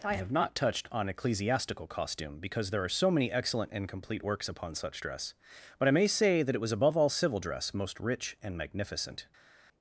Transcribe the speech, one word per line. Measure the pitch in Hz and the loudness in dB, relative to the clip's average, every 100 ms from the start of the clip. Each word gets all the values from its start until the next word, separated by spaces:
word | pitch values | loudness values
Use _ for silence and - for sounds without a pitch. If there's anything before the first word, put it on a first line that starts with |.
I | 104 | -2
have | 101 95 | -2 0
not | 147 175 | 2 0
touched | - 127 - - | 2 2 2 -4
on | 117 98 | -2 -2
ecclesiastical | 92 127 101 101 - - - | 0 0 2 2 0 0 -6
costume | 101 - 78 - 76 73 | -6 -4 -4 -4 -6 -8
because | 95 120 98 | -4 -4 -2
there | 104 | 0
are | 92 | 0
so | - 190 | 2 4
many | 165 120 | 4 2
excellent | 123 - 117 101 | 0 0 -2 -2
and | 104 98 | -4 -6
complete | 98 - 110 | -8 -8 -4
works | 98 104 - | -2 -2 -4
upon | 87 85 | -8 -8
such | 78 80 - | -6 -8 -6
dress, | 76 67 - - - - - - | -8 -6 -10 -12 -20 -20 -20 2
but | 135 | 4
I | |
may | 147 202 | 6 4
say | - 214 170 | 4 4 6
that | 135 | 2
it | 120 | 0
was | 110 | 0
above | 107 143 160 | 4 4 6
all | 147 | 4
civil | - 170 101 | 4 2 2
dress | 90 65 - | -2 -4 -4
most | 98 98 - | -2 -4 -2
rich | 104 123 - - | -2 -2 -4 -8
and | 104 87 | -8 -6
magnificent. | 73 98 101 - 67 62 - _ _ - - _ | -4 -4 -4 -4 -6 -10 -16 _ _ -20 -20 _